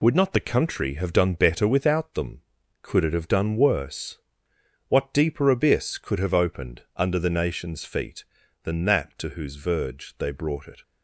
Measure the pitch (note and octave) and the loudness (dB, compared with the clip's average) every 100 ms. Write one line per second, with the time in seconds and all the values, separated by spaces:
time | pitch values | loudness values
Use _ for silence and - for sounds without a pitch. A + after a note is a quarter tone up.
0 | A#2 C#3+ F#3+ - - A#2+ D#3+ - C#2 D2+ | 4 2 2 0 0 0 0 -2 -6 -4
1 | F2+ F2+ F#2 F2 E2+ D#2+ G#2 C3+ D3+ D#3 | 0 2 2 4 2 4 2 2 2 0
2 | - - B1+ A1+ _ _ _ _ - G2 | -4 -8 -8 -10 _ _ _ _ -2 0
3 | E2 E2 E2 G2 G#2 G#2+ C#3 E2 C2+ - | 2 -2 0 0 0 2 2 2 -6 -12
4 | - - _ _ _ _ _ _ _ C3 | -14 -16 _ _ _ _ _ _ _ 0
5 | - C#3+ D#3 - C#3 B2+ D3+ F#2 - - | 2 0 0 2 2 4 4 2 0 -12
6 | - F#2+ F#2+ F2+ F2 - B1+ A#1+ _ - | -4 -2 2 2 2 -2 -12 -12 _ -4
7 | F#2 F2+ E2+ E2+ F2 - E2+ D#2+ - E2 | 0 0 0 0 -2 -4 -8 -10 -6 -6
8 | A#1 - - _ _ _ - E2 F#2 F#2+ | -6 -12 -20 _ _ _ -6 -2 0 0
9 | - - D#2+ D#2 D2 C#2+ E2 E2 C2+ C2+ | -2 -10 -10 -6 -10 -6 -2 -2 -2 -8
10 | - _ D2 C#2 D#2 C#2+ - - _ _ | -18 _ -6 -4 -6 -6 -10 -20 _ _